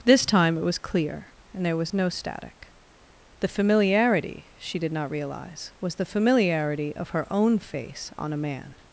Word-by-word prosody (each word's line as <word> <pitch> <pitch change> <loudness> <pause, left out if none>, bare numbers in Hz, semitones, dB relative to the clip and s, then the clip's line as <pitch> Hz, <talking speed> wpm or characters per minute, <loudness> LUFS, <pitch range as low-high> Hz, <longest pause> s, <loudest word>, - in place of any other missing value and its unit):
This 255 +1 +8
time 170 -5 +4
it - - -3
was 175 - 0
clear 160 -5 -3 0.3
and 185 -2 -4
there 165 -1 0
was 165 +2 -3
no 190 -2 +1
static. 175 - -9 0.7
The - - 0
familiarity, 205 -1 +3
she 185 - -6
did 160 -2 -3
not 150 -3 -4
realize, 150 +3 -8
was 180 -3 -4
the 190 - -3
familiarity 165 -10 +2
of 175 - -8
her 160 -2 -2
own 215 +3 +3
face - - -9
on 150 - -5
a - - -4
man. 145 -3 -7
175 Hz, 175 wpm, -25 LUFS, 155-205 Hz, 0.7 s, This